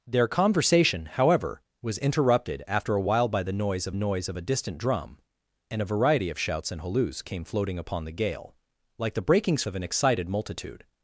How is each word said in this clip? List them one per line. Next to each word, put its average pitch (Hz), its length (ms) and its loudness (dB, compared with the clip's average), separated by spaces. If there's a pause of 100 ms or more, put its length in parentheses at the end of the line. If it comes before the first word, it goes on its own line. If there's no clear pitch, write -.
Their 120 200 4
conversation, 170 760 4
however, 131 560 2 (220)
was 110 160 -6
interrupted 123 680 2
after 104 280 0
a 101 60 2
while 110 260 2
by 104 160 0
the 95 100 -2
noise 98 320 -2
of 92 100 -6
noise 98 320 -2
of 90 100 -6
a 87 60 -6
distant 104 340 -4
drum, 87 420 -4 (520)
and 113 100 -2
a 98 60 0
variety 107 440 2
of 76 80 -8
shouts 78 320 -4
and 80 100 -8
halloos 90 420 -2
came 85 220 -8
floating 95 340 -4
upon 82 260 -6
the 80 80 -8
gale, 90 420 -4 (440)
like 113 160 -4
the 110 60 0
breakings 170 460 2
of 92 80 -6
an 92 80 -4
excited 92 460 0
multitude. 90 560 -6 (180)